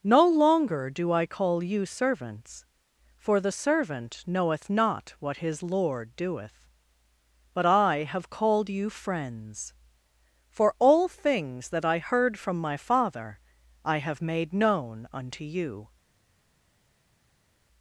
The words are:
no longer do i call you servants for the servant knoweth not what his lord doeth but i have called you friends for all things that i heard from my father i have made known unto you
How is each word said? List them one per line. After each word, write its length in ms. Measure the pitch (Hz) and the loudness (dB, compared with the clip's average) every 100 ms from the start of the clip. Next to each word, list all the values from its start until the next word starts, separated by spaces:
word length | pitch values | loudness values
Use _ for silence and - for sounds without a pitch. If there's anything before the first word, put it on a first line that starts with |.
no 240 | 196 247 349 | 6 8 8
longer 600 | 320 302 330 277 151 131 | 6 6 6 2 -2 -4
do 220 | 139 175 | -2 0
i 160 | 170 170 | 2 0
call 360 | - 190 170 | 0 0 0
you 220 | 175 208 | -2 -4
servants 800 | 190 - 254 247 120 107 - - _ _ _ _ _ | -4 -2 -2 -2 -6 -12 -16 -20 _ _ _ _ _
for 240 | _ - 202 | _ 0 2
the 120 | 196 | 0
servant 720 | - 285 320 208 135 117 - - | -2 0 0 0 -6 -10 -12 -4
knoweth 440 | 185 170 156 - | -2 0 -2 -2
not 420 | 202 226 113 - - | 0 2 0 -10 -10
what 240 | 143 139 | -8 -6
his 180 | 165 151 | -6 -6
lord 540 | 175 190 175 127 113 - | -4 -2 -2 -4 -10 -8
doeth 540 | 180 147 110 _ _ _ _ _ _ _ _ _ _ | -6 -6 -12 _ _ _ _ _ _ _ _ _ _
but 140 | - 170 | 0 4
i 380 | 196 196 147 | 6 4 0
have 260 | 147 190 - | -2 -6 -8
called 400 | - 220 214 208 | -2 2 2 0
you 180 | 196 202 | -4 -6
friends 880 | - - 175 135 113 110 104 - _ _ _ _ _ _ _ _ | -6 -6 -4 -6 -10 -14 -14 -16 _ _ _ _ _ _ _ _
for 260 | - 214 - | 2 2 6
all 300 | 254 320 359 | 6 6 4
things 600 | - 294 240 143 127 - | -2 0 0 -4 -10 -6
that 160 | 165 | -2
i 140 | 165 165 | 0 -2
heard 400 | - 247 247 214 | 0 0 0 -2
from 200 | - 175 | -6 -4
my 200 | 160 143 | -4 -8
father 600 | - 254 220 120 110 107 _ _ _ _ | 0 0 2 -4 -14 -16 _ _ _ _
i 140 | - 156 | -2 -2
have 240 | 151 147 | -2 -4
made 320 | 165 165 160 | -4 -4 -2
known 520 | 190 220 190 120 110 120 | 0 2 2 -4 -12 -12
unto 320 | 131 127 - | -12 -10 -12
you 460 | 151 180 160 104 107 _ _ _ _ _ _ _ _ _ _ _ _ _ _ _ _ _ _ _ | -8 -6 -6 -8 -14 _ _ _ _ _ _ _ _ _ _ _ _ _ _ _ _ _ _ _